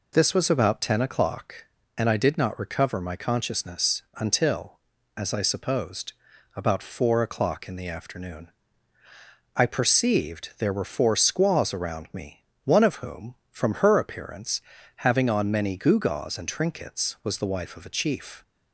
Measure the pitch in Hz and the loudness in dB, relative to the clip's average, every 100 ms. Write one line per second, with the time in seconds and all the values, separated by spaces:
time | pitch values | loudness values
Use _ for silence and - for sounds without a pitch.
0 | _ 156 156 185 160 143 107 113 - 107 | _ 2 4 2 2 4 4 2 0 0
1 | 127 - 82 - - - - _ _ - | 0 0 0 -2 -14 -20 -20 _ _ -2
2 | 117 110 131 156 117 - 101 - 135 101 | 0 4 2 2 -2 -2 -6 0 0 0
3 | 87 90 - 120 - 110 92 87 - - | -4 -4 -2 -2 -2 -6 -8 -4 -2 -2
4 | _ - 110 - 160 87 87 _ _ _ | _ -4 -2 2 0 0 -6 _ _ _
5 | _ - 101 107 98 98 - 131 85 101 | _ -8 -4 -2 -2 -4 -2 -2 -4 -10
6 | - _ _ - _ - 107 98 - - | -14 _ _ -20 _ -2 0 0 -4 -2
7 | 123 117 113 - 98 78 - 92 90 82 | 2 2 0 -2 -2 -2 -10 -8 -6 -8
8 | - 92 90 80 85 _ _ _ _ _ | -10 -10 -10 -10 -16 _ _ _ _ _
9 | - - - _ _ - 123 - 120 - | -20 -20 -20 _ _ 0 2 2 2 2
10 | 247 208 78 82 - - 104 98 92 - | 2 2 0 -8 -14 -2 -2 0 -4 2
11 | 117 104 - - 196 170 104 95 85 80 | 2 4 2 2 2 4 0 -2 -4 -6
12 | 80 - 73 - _ _ - 180 220 - | -8 -12 -12 -16 _ _ 4 6 6 2
13 | 87 76 110 - _ - 117 104 202 196 | -10 -10 -14 -16 _ -2 -2 4 6 6
14 | 104 - - 90 110 - _ - - - | 2 -10 -12 -12 -8 -8 _ -20 -20 0
15 | 127 123 127 104 101 104 101 92 139 220 | 2 4 4 2 2 2 0 2 4 4
16 | 135 73 78 - 80 - 165 - - - | 2 -2 -6 -8 -8 -2 -4 -4 -12 -6
17 | - - 107 - 101 95 85 - 82 - | -6 -4 -6 -4 -2 -2 -6 -12 -10 -4
18 | 160 117 - - _ _ _ | -2 -4 -8 -18 _ _ _